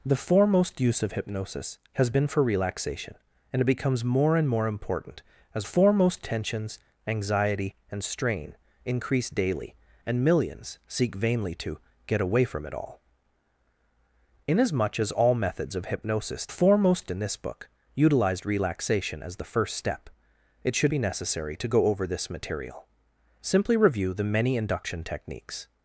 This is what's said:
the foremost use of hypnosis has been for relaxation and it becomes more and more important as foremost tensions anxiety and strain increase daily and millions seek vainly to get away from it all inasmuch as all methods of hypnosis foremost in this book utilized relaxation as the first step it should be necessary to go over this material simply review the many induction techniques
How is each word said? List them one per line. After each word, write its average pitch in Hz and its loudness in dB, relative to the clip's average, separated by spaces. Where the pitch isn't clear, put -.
the 135 2
foremost 185 2
use 120 2
of 104 -4
hypnosis 95 -6
has 127 2
been 139 0
for 147 0
relaxation 92 -2
and 127 0
it 117 2
becomes 131 0
more 139 2
and 156 2
more 113 0
important - -6
as 107 -4
foremost 185 4
tensions 110 -4
anxiety 101 0
and 101 -6
strain 101 -4
increase 123 -2
daily 92 -2
and 123 0
millions 139 0
seek - -2
vainly 110 0
to - -6
get 107 0
away 107 4
from 76 -6
it 67 -10
all - -10
inasmuch 151 2
as 101 0
all 120 4
methods 90 -2
of 92 -4
hypnosis - -4
foremost 185 2
in 92 -4
this 101 -4
book - -10
utilized 120 2
relaxation 98 -2
as 90 -10
the - -10
first - 0
step - -6
it 123 -2
should 147 2
be 147 0
necessary 87 -4
to 117 -6
go 113 4
over 98 2
this 87 -4
material 73 -8
simply 202 2
review 113 4
the 104 -2
many 113 2
induction 92 -4
techniques - -10